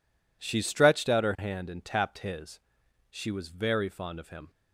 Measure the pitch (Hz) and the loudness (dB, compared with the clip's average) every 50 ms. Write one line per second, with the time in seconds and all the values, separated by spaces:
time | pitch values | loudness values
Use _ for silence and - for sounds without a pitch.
0 | _ _ _ _ _ _ _ _ - - - 113 101 - - - 147 147 156 - | _ _ _ _ _ _ _ _ -8 -2 -2 -2 -2 -2 4 8 8 8 8 6
1 | - - 120 113 110 107 98 - 104 101 98 92 90 87 87 87 - - - 110 | 2 2 2 4 4 2 0 0 -4 -6 -6 -6 -6 -8 -10 -10 -10 -2 0 0
2 | 101 - _ - - 101 90 78 78 - - - _ _ _ _ _ _ _ _ | 0 0 _ -8 -8 -6 -6 -6 -10 -14 -18 -20 _ _ _ _ _ _ _ _
3 | _ _ - - - 113 101 98 87 80 85 90 107 113 113 110 101 95 - - | _ _ -14 -6 -4 -4 -4 -4 -6 -8 -6 -2 0 0 2 2 0 -2 -4 -8
4 | 92 87 85 82 82 - - 78 78 - _ _ _ _ | -8 -8 -8 -10 -12 -12 -14 -14 -14 -16 _ _ _ _